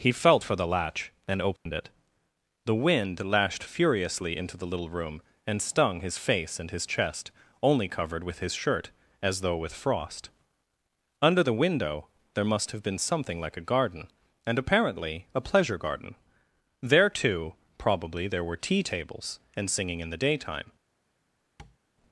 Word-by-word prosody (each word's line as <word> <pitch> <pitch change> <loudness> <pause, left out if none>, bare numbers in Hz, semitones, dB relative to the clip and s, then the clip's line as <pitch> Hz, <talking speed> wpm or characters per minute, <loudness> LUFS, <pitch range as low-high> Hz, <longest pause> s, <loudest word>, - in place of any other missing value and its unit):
He 125 - +6
felt 165 +7 +7
for 100 - -1
the 90 -2 0
latch 85 -2 -2 0.2
and 95 0 0
opened 95 -3 -3
it. - - -5 0.8
The 110 - +3
wind 110 - +3
lashed 100 -2 +2
furiously 90 - +1
into 90 0 -7
the 90 0 -8
little 85 -2 -5
room 80 -2 -6 0.2
and 105 -1 -2
stung - - +2
his - - -4
face - - 0
and - - -8
his - - -3
chest, - - -2 0.3
only 135 -8 +5
covered 85 -1 -4
with 90 0 -7
his 90 -2 -3
shirt, - - -1 0.3
as 95 -1 +1
though 90 -2 0
with 80 0 -5
frost. - - -3 0.9
Under 170 +5 +7
the 125 -6 +1
window 125 - +1 0.3
there 105 - +1
must 105 0 +1
have 110 -2 -9
been 95 -3 -2
something 135 - -1
like 75 -2 -7
a 85 -2 -11
garden, 120 - +1 0.4
and 115 +1 +1
apparently 125 - +1
a 130 - +1
pleasure 175 - +3
garden. - - -6 0.7
There, - - +7
too, 80 -1 0 0.2
probably 85 +3 -1
there 90 -3 -2
were 85 0 -4
tea 190 - +1
tables 85 - -6 0.2
and 105 -1 -3
singing 90 -3 0
in 85 -1 -7
the 85 +10 -5
daytime. 150 0 -1
95 Hz, 165 wpm, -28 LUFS, 85-125 Hz, 0.9 s, felt